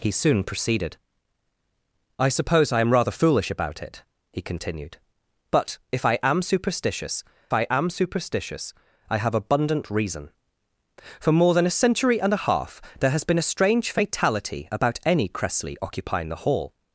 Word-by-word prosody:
He 110 - 0
soon 100 0 +2
proceeded: 100 -5 -2 1.2
"I 130 +1 +3
suppose 155 +3 +3
I 115 -1 +3
am 115 +1 +2
rather 120 -1 +4
foolish 165 -2 +2
about - - -5
it," - - -14 0.3
he - - -7
continued; 80 -3 -8 0.5
"but - - +1
if 125 - -3
I 115 - +4
am 140 +7 +3
superstitious 185 0 -2 0.3
I - - +3
am 175 - +2
superstitious, 180 0 -4 0.4
I 110 - +1
have 115 +1 -1
abundant 145 +6 0
reason. 90 -9 -3 0.9
For 155 - +2
more 175 +2 +6
than 175 0 +4
a 175 - +1
century 245 -1 +3
and 195 +2 +2
a 205 - -1
half - - -1 0.2
there 135 - +4
has 155 +1 -1
been 170 -1 +2
a 160 - +1
strange 220 +4 +2
fatality 105 - -1
about 120 +3 0
any 160 - +3
Cressley 70 -4 -4
occupying 80 - -5
the 80 0 -9
Hall. - - 0
135 Hz, 160 wpm, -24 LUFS, 105-175 Hz, 1.2 s, more